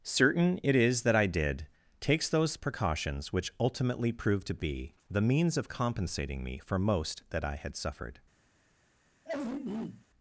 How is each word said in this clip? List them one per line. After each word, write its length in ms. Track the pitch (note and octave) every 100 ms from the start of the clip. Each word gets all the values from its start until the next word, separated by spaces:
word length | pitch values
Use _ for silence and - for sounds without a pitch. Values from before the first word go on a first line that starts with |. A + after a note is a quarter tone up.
Certain 560 | - - C#3 E3+ F3 F#3
it 120 | C#3
is 280 | C3 A#2 B2
that 120 | A#2+
I 120 | A2 G2+
did 400 | E2+ D2 C#2 D2+ _ _ _
takes 280 | - D#3 -
those 300 | D#3+ D#3+
precautions 760 | - C#3+ - F#2 D2+ D#2 C#2+ -
which 200 | F#2 - -
ultimately 540 | A#2+ - B2 B2 A#2
proved 340 | A#2 A2 G2+ -
to 80 |
be 400 | E2 D#2+ C2 C2 _ _
the 100 | G2
means 360 | A2 C#3+ E3+ D3+
of 100 | -
compensating 760 | - A#2+ A#2 E2+ - C#2 C2+
me 160 | B1+ C2
for 200 | - F#2+
most 440 | G2+ F#2+ D2+ - _
that 120 | E2
I 140 | D2 C#2+
had 180 | D#2+
suffered. 460 | - D#2 - A#1+ - _ _ _ _ _ _ _ _ _ _ - C#4+ A#3+ C#4 G3 A3 F#3+ - _ _